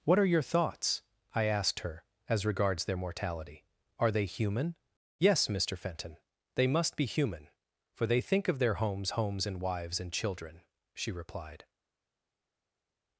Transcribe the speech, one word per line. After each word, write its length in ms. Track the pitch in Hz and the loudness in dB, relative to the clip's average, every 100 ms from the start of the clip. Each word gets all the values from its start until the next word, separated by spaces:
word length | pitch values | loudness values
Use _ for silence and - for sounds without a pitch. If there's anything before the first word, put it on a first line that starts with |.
What 140 | - 190 | 4 4
are 80 | |
your 160 | 196 170 | 6 2
thoughts," 640 | 139 170 143 - - - _ _ _ | 2 0 0 -2 -4 -4 _ _ _
I 80 | 113 | 0
asked 380 | 107 104 98 - | 2 2 0 -2
her, 220 | 87 80 _ _ - | -6 -8 _ _ -2
"as 160 | 113 | 0
regards 420 | 104 98 101 90 | 2 2 2 2
their 120 | - 92 | -2 -2
mortality? 680 | 90 - 92 82 78 78 _ _ _ - | -4 -4 -4 -4 -8 -14 _ _ _ 0
Are 100 | 117 | 2
they 160 | 104 | 2
human?' 500 | 101 - 104 104 165 170 _ _ _ _ | -2 0 0 0 -2 -6 _ _ _ _
'Yes, 280 | 190 185 - | 4 4 2
Mister 280 | 98 - | 0 -2
Fenton, 420 | 90 92 85 82 80 _ _ _ | -4 -6 -8 -12 -12 _ _ _
they 100 | - | 0
must 300 | 127 151 165 | 2 2 0
be 100 | - | -2
human, 440 | 131 - 135 80 76 _ _ _ _ | -2 0 0 -2 -12 _ _ _ _
for 140 | - 110 | -2 2
they 120 | 120 | 2
think 280 | - 196 196 | 2 0 0
of 100 | 135 | 2
their 160 | 120 | 2
homes 360 | 95 110 98 98 | 2 0 0 -2
homes 360 | - 107 98 101 | 0 -2 -2 -4
and 140 | 92 | -2
wives 400 | 92 90 85 - | -2 -2 -4 -6
and 140 | 90 | -4
children," 480 | - 107 92 80 82 _ _ _ | -2 -2 -4 -10 -14 _ _ _
she 180 | - - | -8 -6
replied. 540 | 87 85 90 78 76 - _ _ _ _ _ _ _ _ _ _ _ _ _ _ | -6 -8 -10 -10 -16 -20 _ _ _ _ _ _ _ _ _ _ _ _ _ _